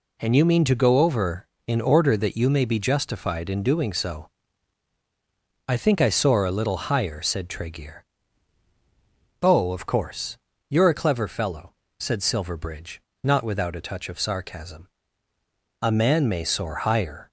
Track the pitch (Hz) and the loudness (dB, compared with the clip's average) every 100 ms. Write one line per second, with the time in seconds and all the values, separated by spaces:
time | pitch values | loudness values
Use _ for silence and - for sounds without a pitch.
0 | _ _ 113 127 170 170 139 120 123 131 | _ _ 2 4 6 4 4 4 4 6
1 | 170 127 90 85 _ _ - 113 120 151 | 4 2 -2 -2 _ _ -4 -2 4 4
2 | 147 107 104 113 123 143 120 113 101 143 | 4 2 0 0 2 2 0 0 0 -2
3 | - 104 101 82 85 98 104 165 120 90 | -2 -6 -4 -4 -4 -2 0 0 -2 -4
4 | 92 87 - _ _ _ _ _ _ _ | -6 -8 -12 _ _ _ _ _ _ _
5 | _ _ _ _ _ _ - 123 214 202 | _ _ _ _ _ _ -4 0 2 4
6 | 123 - 143 113 92 98 110 92 - 139 | 2 4 4 4 2 0 -2 -4 -2 -2
7 | 95 76 - 101 90 - 82 80 73 - | -2 -4 -6 -6 -6 -8 -10 -10 -14 -16
8 | _ _ _ _ _ _ _ _ _ _ | _ _ _ _ _ _ _ _ _ _
9 | _ _ _ _ 185 147 90 90 - 117 | _ _ _ _ 4 4 2 -4 0 -2
10 | 85 - - - _ _ _ 143 185 151 | -2 -10 -12 -12 _ _ _ 2 4 4
11 | 160 123 101 - 107 78 - _ _ _ | 0 0 -4 -4 -4 -6 -14 _ _ _
12 | - 110 - 110 85 85 82 78 82 - | -4 -2 0 -2 -4 -6 -6 -8 -14 -18
13 | _ _ 131 139 117 101 92 87 - 95 | _ _ 0 0 0 -2 -2 -6 -8 -10
14 | - 87 - 95 90 80 85 82 87 _ | -8 -6 -4 -4 -6 -12 -14 -16 -20 _
15 | _ _ _ _ _ _ _ _ 117 110 | _ _ _ _ _ _ _ _ 0 2
16 | 117 160 131 90 82 - 82 78 110 113 | 2 2 2 0 -2 -4 -4 -4 0 0
17 | 85 71 - | -2 -8 -18